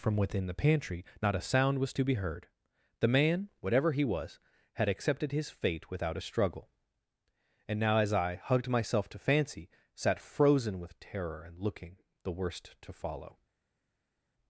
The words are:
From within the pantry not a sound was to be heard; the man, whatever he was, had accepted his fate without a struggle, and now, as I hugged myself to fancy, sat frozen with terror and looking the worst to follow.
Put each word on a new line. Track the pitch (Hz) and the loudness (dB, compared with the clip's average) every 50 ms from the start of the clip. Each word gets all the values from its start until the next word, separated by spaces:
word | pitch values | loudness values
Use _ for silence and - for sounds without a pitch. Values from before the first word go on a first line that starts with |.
From | - 110 104 | 0 0 2
within | 104 101 - - 98 95 | 2 0 0 0 -4 -4
the | 90 87 | -4 -4
pantry | - - 147 160 151 - - 90 85 - - - - | 0 2 2 2 2 0 -6 -8 -8 -10 -14 -8 -2
not | - 104 95 | 0 0 0
a | 90 | 0
sound | - - - 131 135 135 139 | -2 2 2 4 4 4 2
was | 135 135 131 | 0 -2 -2
to | - - 131 | 0 0 0
be | 135 131 | 0 0
heard; | 107 98 85 78 90 - _ _ _ _ _ _ _ _ _ _ _ | 0 -2 -4 -6 -6 -12 _ _ _ _ _ _ _ _ _ _ _
the | - | 2
man, | 117 123 135 147 156 170 185 202 202 _ _ | 4 4 4 4 4 2 0 -4 -8 _ _
whatever | - 95 110 131 147 165 | -2 2 2 4 2 2
he | 139 139 143 | 0 2 0
was, | 120 95 80 71 - - _ _ _ _ _ _ _ _ | 0 0 -2 -4 -8 -12 _ _ _ _ _ _ _ _
had | - 110 | 0 0
accepted | 101 95 - - - 139 - 156 139 139 | 0 0 0 0 -2 0 0 -4 -2 -2
his | 147 156 - | -4 -4 -6
fate | - _ - 98 82 78 - - | -8 _ -2 -2 -2 -2 -6 -8
without | 92 87 87 82 82 | -6 -4 -4 -4 -4
a | 85 | -4
struggle, | - - - - 104 90 - 76 - _ _ _ _ _ _ _ _ _ _ _ _ _ _ _ _ _ _ _ _ | -8 -4 0 0 0 0 0 -6 -16 _ _ _ _ _ _ _ _ _ _ _ _ _ _ _ _ _ _ _ _
and | - 107 107 | -6 -2 0
now, | 110 110 107 | 2 4 4
as | 110 107 104 104 | 4 4 4 2
I | 98 87 90 90 | 0 0 0 -4
hugged | 90 - - 131 127 123 127 | -8 -2 0 0 0 2 0
myself | 123 120 110 - - 107 98 - | 0 0 0 2 0 0 0 -2
to | - 104 | -10 -6
fancy, | - - 139 151 147 - - 98 92 _ _ _ _ _ _ | 0 2 2 2 2 -2 -6 -14 -16 _ _ _ _ _ _
sat | - - 104 92 - | -2 0 0 0 0
frozen | - - - - 147 143 147 139 117 110 95 90 | -4 -14 2 4 6 6 6 6 2 -2 -4 -6
with | 87 82 - _ | -8 -12 -14 _
terror | - - - 101 90 82 78 80 80 | -18 -10 -6 -6 -4 -4 -6 -10 -12
and | 85 85 | -16 -10
looking | 82 95 107 - - - 87 92 _ _ _ _ _ _ | -4 -4 -4 -4 -4 -16 -16 -16 _ _ _ _ _ _
the | 95 | -8
worst | 85 87 95 87 - - - - - _ - | -4 -2 -4 -4 -4 -8 -16 -18 -20 _ -18
to | - - | -18 -12
follow. | - - 82 76 76 78 - - _ _ _ _ _ _ _ _ _ _ _ _ _ _ _ _ _ _ _ _ _ _ | -8 -8 -8 -6 -8 -10 -14 -18 _ _ _ _ _ _ _ _ _ _ _ _ _ _ _ _ _ _ _ _ _ _